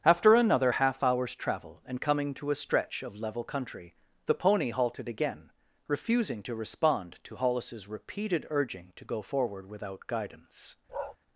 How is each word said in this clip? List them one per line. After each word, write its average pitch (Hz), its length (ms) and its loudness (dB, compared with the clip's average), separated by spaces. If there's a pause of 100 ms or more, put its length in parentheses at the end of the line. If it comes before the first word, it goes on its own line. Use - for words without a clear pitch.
After 175 300 8
another 165 380 6
half 135 340 2
hour's 127 320 2
travel 92 480 -6
and 127 160 -8
coming 143 360 0
to 147 160 -4
a 143 40 2
stretch - 460 0
of 107 180 -10
level 110 240 -4
country, 113 520 -8 (320)
the 151 80 4
pony 180 340 4
halted 120 400 0
again, 104 400 -4 (380)
refusing 147 560 0
to 120 120 -4
respond 110 680 0
to - 120 -12
Hollis's 123 520 -2
repeated 170 640 -4
urging 120 440 -2
to - 100 -16
go 113 180 -4
forward 101 440 -2
without 101 380 -10
guidance. - 720 -6 (580)